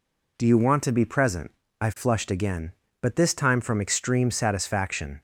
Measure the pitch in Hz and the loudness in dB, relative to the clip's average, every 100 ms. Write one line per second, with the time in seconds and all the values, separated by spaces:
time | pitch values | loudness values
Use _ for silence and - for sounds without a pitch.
0 | _ _ _ - 117 117 120 143 139 120 | _ _ _ -2 4 6 4 2 2 0
1 | 107 - 131 90 - _ _ _ 110 - | 0 2 0 0 -10 _ _ _ -4 -2
2 | 123 110 - 95 101 87 82 - _ _ | -2 -2 -2 -2 -2 -2 -6 -12 _ _
3 | 123 - 170 - 139 123 113 107 98 - | -4 0 0 2 0 0 0 -2 -2 -4
4 | - 123 123 - 113 98 - 104 95 - | 0 0 0 0 -2 -2 -2 -2 -2 -6
5 | 71 71 | -8 -10